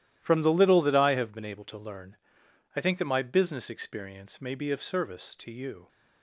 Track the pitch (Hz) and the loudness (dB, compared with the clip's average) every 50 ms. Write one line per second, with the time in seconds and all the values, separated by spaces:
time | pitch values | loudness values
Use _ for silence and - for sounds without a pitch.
0 | _ _ _ _ _ - 165 160 151 156 160 175 196 190 185 175 147 147 139 139 | _ _ _ _ _ 2 2 4 6 4 6 6 6 8 8 6 6 6 4 6
1 | 139 143 135 127 120 107 104 110 107 107 101 98 101 - - 104 107 107 101 95 | 4 4 4 2 -2 -4 -6 -10 -10 -10 -10 -12 -12 -14 -14 -12 -10 -10 -12 -12
2 | 92 92 95 _ _ _ _ _ _ _ _ _ _ _ _ 143 135 185 180 185 | -14 -18 -20 _ _ _ _ _ _ _ _ _ _ _ _ -2 -2 -2 -2 0
3 | 170 143 131 131 131 123 127 185 190 160 160 127 - - 117 - - - - 107 | 0 0 0 0 0 2 2 2 2 2 -2 -6 -6 -8 -8 -10 -10 -10 -8 -10
4 | 98 98 98 98 98 98 - - 135 127 135 131 147 147 143 131 - - - 185 | -10 -10 -12 -16 -16 -16 -16 -12 -8 -8 -8 -6 -4 -4 -4 -4 -4 -4 -2 -4
5 | 165 104 90 90 - - - - - 120 113 123 131 135 110 87 87 _ _ _ | -4 -4 -8 -12 -12 -14 -14 -14 -14 -14 -12 -10 -10 -10 -10 -12 -18 _ _ _
6 | _ _ _ _ | _ _ _ _